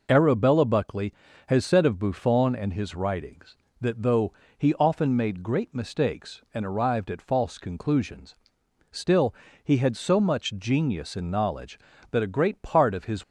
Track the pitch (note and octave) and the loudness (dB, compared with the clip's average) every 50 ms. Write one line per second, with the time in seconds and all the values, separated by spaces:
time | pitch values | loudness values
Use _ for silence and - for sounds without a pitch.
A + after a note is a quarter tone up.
0 | _ - C3 C#3+ D#3+ D3+ B2+ G#2+ A2 C3 D3 D#3+ D3 A#2 A2+ G#2+ G2 - - G2+ | _ 4 4 6 6 6 4 4 4 4 4 4 4 4 2 0 0 -2 -6 -6
1 | G2+ G2+ _ _ _ _ - - _ - C3 B2+ - - F3+ F#3 E3 C#3+ G#2+ F2+ | -6 -6 _ _ _ _ -20 -20 _ 0 0 0 2 4 2 4 4 4 0 0
2 | G#2 G2+ F#2 - - B2 A#2 B2 B2+ C3 B2 - G2+ G2+ E2+ G#2 G#2 F#2 E2+ F2 | -2 -4 -4 -2 0 2 2 2 2 0 -2 -2 -4 -4 -4 -4 -6 -6 -6 -4
3 | F#2+ G2 G2 F2+ C#2+ B1+ - - - - - _ _ _ _ _ B2 A#2+ A#2 A#2 | -4 -4 -4 -4 -8 -10 -18 -20 -20 -20 -20 _ _ _ _ _ -6 -6 -4 -2
4 | A2+ B2 A#2+ A#2 A2 - _ _ _ _ _ _ - C#3+ D#3 - D3+ D#3+ D#3+ - | 0 2 2 2 2 0 _ _ _ _ _ _ 2 2 4 4 2 2 2 0
5 | D#3+ C#3 B2+ A#2+ A#2 G#2+ G2 F2+ F2+ G#2+ B2 - A#2 _ - B2+ A2 - - - | 0 0 2 0 0 -2 -4 -6 -6 -4 -4 -4 -4 _ -8 -8 -8 -6 -2 -2
6 | D3 - - G#2 - - - - _ _ _ A#2 G#2 F#2+ F#2+ G#2+ A#2 B2+ A#2+ A2+ | -2 -2 -2 -6 -14 -20 -20 -20 _ _ _ -6 -6 -4 -4 -2 -2 0 -2 -2
7 | G2 - F2 E2+ _ - C3 C3 A#2 - - - - - F2+ E2+ - D3 D3 C#3 | -4 -6 -10 -10 _ -2 -2 -2 -2 -2 -6 -12 -10 -10 -10 -6 -2 0 0 0
8 | A2+ - - - - - - _ _ _ _ _ _ _ _ _ _ _ - - | 0 -2 -10 -18 -20 -20 -20 _ _ _ _ _ _ _ _ _ _ _ -16 -8
9 | - - F3+ F#3 C#3 A2+ - - - - - _ _ - D3 B2+ C3+ C3 A2+ - | -2 2 2 2 2 0 -4 -8 -20 -20 -20 _ _ 0 2 2 2 0 -2 -2
10 | - - F3+ G#3 G#3 F#3 D3 A2+ - - A2+ F#2+ - A2+ C3 D3 D#3+ C#3 G2 D#2+ | 0 0 2 2 2 0 -2 -2 -4 -8 -10 -8 -2 -2 0 0 0 0 -2 -4
11 | C#2+ - - F#2+ F2 E2+ F#2 G#2 G#2+ G2 D2+ B1+ B1 - - _ _ _ _ _ | -6 -8 -8 -6 -6 -4 -2 0 0 -2 -2 -6 -12 -16 -20 _ _ _ _ _
12 | - _ - A#2+ A2 G2 F#2 C3+ D#3+ G#3 G#3 _ - - - D#3+ C#3+ A2+ F#2+ F#2 | -14 _ -2 -2 -2 -2 0 0 0 0 -2 _ -14 0 4 4 4 4 0 -4
13 | - - A2 F#2+ - _ | -6 -6 -8 -8 -8 _